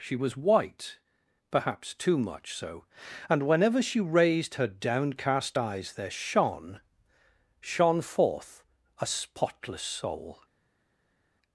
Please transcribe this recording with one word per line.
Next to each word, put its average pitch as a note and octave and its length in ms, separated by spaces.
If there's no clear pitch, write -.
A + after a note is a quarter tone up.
She - 140
was B2 200
white, F3+ 640
perhaps - 420
too E3+ 240
much F#2+ 380
so, E2 300
and D3 160
whenever G#3 380
she - 160
raised E3 560
her C3+ 100
downcast C3 920
eyes G#2 360
there G2 180
shone F#2+ 680
shone E3+ 420
forth - 600
a B2+ 80
spotless - 760
soul. D#2+ 560